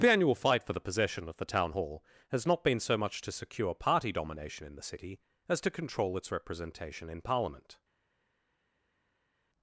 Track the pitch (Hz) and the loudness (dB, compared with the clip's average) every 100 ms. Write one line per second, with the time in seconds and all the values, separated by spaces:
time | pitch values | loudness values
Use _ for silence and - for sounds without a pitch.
0 | 240 220 165 120 135 123 - 101 - 95 | 8 8 6 4 4 2 2 -4 0 2
1 | 104 - 82 - - 101 85 90 78 76 | 2 0 -8 -8 0 2 2 0 -4 -6
2 | _ _ _ 127 160 175 151 117 - 113 | _ _ _ -2 2 4 4 2 2 2
3 | 104 - - - - - 98 85 135 160 | 2 -4 -8 -10 -10 -2 -2 0 2 2
4 | 110 85 78 76 76 - 76 71 - - | 0 -4 -4 -8 -10 -12 -14 -12 -12 -12
5 | 90 98 _ _ - 175 190 - 156 - | -12 -14 _ _ -4 -2 -2 -4 -6 -2
6 | 98 92 - 87 - 82 82 - 78 - | 0 -2 -4 -6 -6 -8 -8 -8 -12 -10
7 | 82 82 - 127 95 69 _ - _ _ | -10 -10 -2 -2 -2 -6 _ -20 _ _
8 | _ _ _ _ _ _ _ _ _ _ | _ _ _ _ _ _ _ _ _ _
9 | _ _ _ _ _ _ | _ _ _ _ _ _